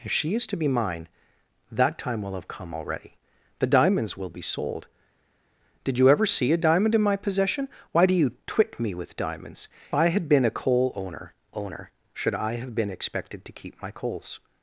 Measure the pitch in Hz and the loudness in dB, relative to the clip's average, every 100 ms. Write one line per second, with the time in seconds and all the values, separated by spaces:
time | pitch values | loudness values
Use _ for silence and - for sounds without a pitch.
0 | 110 - 151 220 - 175 151 127 101 85 | -4 -4 -2 -2 -2 -2 0 0 0 -4
1 | 82 _ _ _ _ _ _ 107 127 156 | -10 _ _ _ _ _ _ 0 0 0
2 | 131 113 98 95 - - 87 80 80 78 | -4 -4 -4 -6 -8 -10 -8 -6 -6 -8
3 | - _ _ _ _ _ 127 131 156 190 | -8 _ _ _ _ _ 2 4 4 2
4 | 107 - 92 87 - - 71 - - _ | -2 -6 -8 -8 -8 -4 -4 -6 -10 _
5 | _ _ _ _ _ _ _ _ - 123 | _ _ _ _ _ _ _ _ -4 6
6 | 127 156 208 - 123 165 160 170 220 214 | 6 6 4 2 2 2 2 4 4 2
7 | 208 196 - 190 190 - 277 - - 160 | 2 0 -2 0 0 -2 -6 -10 -2 2
8 | 185 185 139 - - - - - 113 90 | 4 4 2 0 -4 0 0 0 -4 -4
9 | 85 - 82 82 87 - - - - 143 | -8 -4 -6 -6 -10 -12 -14 -18 -2 2
10 | 170 175 151 143 123 - - 123 127 - | 2 2 4 4 4 2 2 2 2 -2
11 | 95 82 87 _ _ 107 101 - 92 _ | -8 -8 -12 _ _ -8 -8 -10 -12 _
12 | _ - - 101 110 120 127 113 101 92 | _ -4 -2 -2 -4 -4 -4 -2 -2 -4
13 | - 95 - 98 - - - - 95 - | -4 -6 -8 -12 -12 -12 -14 -10 -12 -6
14 | 123 90 - - _ _ | -6 -6 -10 -16 _ _